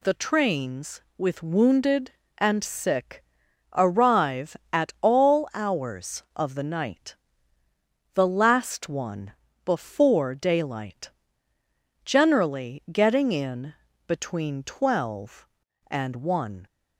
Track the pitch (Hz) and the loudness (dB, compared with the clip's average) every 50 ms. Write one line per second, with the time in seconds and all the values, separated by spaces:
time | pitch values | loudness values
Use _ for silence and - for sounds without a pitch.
0 | - 190 185 _ - - 302 311 285 240 170 139 131 127 127 131 147 - - - | 0 -2 -2 _ -2 0 0 2 2 2 0 -2 -4 -6 -8 -10 -12 -14 -16 -18
1 | _ _ _ - 185 185 170 - 165 160 165 202 233 254 269 269 254 277 277 277 | _ _ _ -4 -2 -2 -2 -4 -6 0 2 4 6 6 4 4 4 2 0 0
2 | 262 - _ _ _ _ _ - 208 214 214 208 196 - - - - 185 147 127 | -2 -8 _ _ _ _ _ 0 0 0 0 0 -4 -6 -10 -4 -2 -2 -2 -2
3 | - _ - - _ _ _ _ _ _ _ _ _ _ - - 185 180 175 214 | -4 _ -20 -20 _ _ _ _ _ _ _ _ _ _ 0 2 2 4 4 4
4 | 247 247 233 202 160 139 131 127 143 - - - _ _ - 165 160 - - _ | 4 6 4 4 2 0 -2 -6 -8 -10 -14 -20 _ _ -2 -2 -2 -4 -6 _
5 | - 220 240 254 269 285 294 302 302 - - 214 214 202 190 156 131 120 104 90 | 2 4 4 6 6 6 4 2 0 -4 -8 -6 -4 -2 -2 -2 -4 -6 -8 -10
6 | - - - - _ _ _ - 160 135 131 143 139 147 170 165 151 113 - _ | -10 -12 -14 -14 _ _ _ -6 -6 -6 -4 -6 -6 -6 -4 -4 -6 -6 -8 _
7 | _ - - _ _ _ _ _ _ _ _ _ _ _ _ _ _ _ _ _ | _ -20 -20 _ _ _ _ _ _ _ _ _ _ _ _ _ _ _ _ _
8 | _ _ _ 196 190 185 185 196 214 233 240 254 240 - - - - - 143 139 | _ _ _ 0 0 0 2 2 4 4 4 2 -2 -6 -12 -12 -10 -8 -8 -6
9 | 127 110 101 101 98 98 - _ _ _ _ _ _ - 175 - - - - - | -6 -6 -8 -10 -12 -12 -16 _ _ _ _ _ _ -2 -2 -2 -4 -14 2 4
10 | 294 277 233 170 135 127 131 139 - 180 170 170 160 139 120 110 107 98 _ _ | 4 6 6 2 0 -2 -6 -4 -2 0 0 0 -2 -4 -8 -10 -12 -12 _ _
11 | - - _ _ _ _ _ _ _ _ _ _ _ _ _ _ _ _ _ _ | -20 -20 _ _ _ _ _ _ _ _ _ _ _ _ _ _ _ _ _ _
12 | _ - - 269 302 320 302 240 180 151 139 135 127 120 127 147 _ - 165 - | _ 2 4 4 6 6 4 4 2 0 -2 -6 -8 -10 -12 -14 _ -6 2 4
13 | 208 220 220 269 285 254 185 147 139 131 127 123 131 151 - _ _ _ _ _ | 4 4 4 2 2 2 0 0 -2 -4 -6 -8 -10 -12 -14 _ _ _ _ _
14 | _ - 170 - - - - 165 156 151 139 139 131 - - - 269 269 247 175 | _ -6 -6 -6 -4 -6 -4 -4 -4 -4 -4 -6 -8 -12 -4 -2 0 2 2 0
15 | 131 113 104 98 98 107 - - _ _ _ _ _ _ _ _ _ _ - 143 | -2 -4 -6 -8 -10 -14 -18 -20 _ _ _ _ _ _ _ _ _ _ -6 -4
16 | 131 131 123 120 135 170 185 165 127 104 101 92 95 _ _ _ _ _ _ | -4 -4 -6 -6 -4 -2 -2 -2 -4 -6 -10 -14 -16 _ _ _ _ _ _